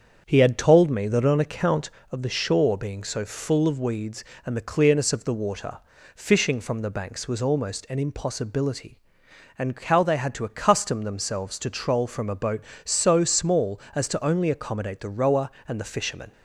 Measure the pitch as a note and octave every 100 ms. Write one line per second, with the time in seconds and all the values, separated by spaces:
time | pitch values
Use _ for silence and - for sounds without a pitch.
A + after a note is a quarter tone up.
0 | _ _ - C3+ B2+ A#2+ - E3 E3+ A#2
1 | G#2 A#2+ C3 D3 D3 - F3 D#3 - -
2 | _ C3 B2+ - - E3 C#3+ G2 G#2+ G2
3 | - A2+ G#2 - - D#3 D#3 C#3 B2 A2
4 | A2 A2 - - - A#2 - - D3+ D3
5 | - C3+ - A2+ G#2 F#2+ - - _ _
6 | - - - G3+ - B2+ - A2+ A2 G2+
7 | F#2 - - A#2 B2+ D3 G2+ - - C3
8 | C#3+ - C3 - A2+ C3+ C#3 B2+ - -
9 | _ _ _ - - - C3 B2 - E3+
10 | F3 D3+ C3+ - A2 - - G#3 - A2+
11 | G#2+ G2 - G2+ F#2+ - - - - B2
12 | A#2+ - G#2+ G2 A2+ G#2+ - - - -
13 | F#3 E3+ E3+ - E3 F3 G#2 G2+ - D3
14 | C3+ - C#3+ F3 E3+ C#3 - G#2+ G2+ F#2+
15 | G#2 G2+ C3 C#3 C3+ - - A2+ - -
16 | - C3 - _